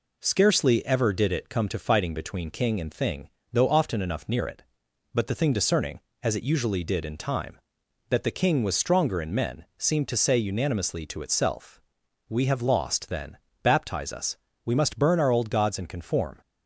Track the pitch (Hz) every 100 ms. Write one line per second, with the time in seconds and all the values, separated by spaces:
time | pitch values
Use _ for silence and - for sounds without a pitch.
0 | _ _ - - 208 - 143 117 - 131
1 | 120 95 101 85 - 117 107 104 - 110
2 | 87 80 - 92 80 - 131 107 80 -
3 | 127 71 69 _ _ 117 127 156 151 110
4 | 92 78 - 120 69 - _ _ _ _
5 | _ 120 117 - 160 113 - - 73 -
6 | _ _ 120 107 131 151 120 95 82 90
7 | 78 76 - 123 76 - _ _ _ _
8 | _ 117 120 - 185 151 104 - - 185
9 | 143 92 78 107 87 64 - _ - 156
10 | 131 120 - 123 101 101 143 110 87 85
11 | 78 - 69 - 117 - - - _ _
12 | _ _ _ 113 131 131 120 113 67 -
13 | - 80 69 - _ _ 120 131 - 80
14 | 71 58 - - _ _ - 123 151 -
15 | 147 175 139 120 110 110 107 - 87 87
16 | - 147 82 - _ _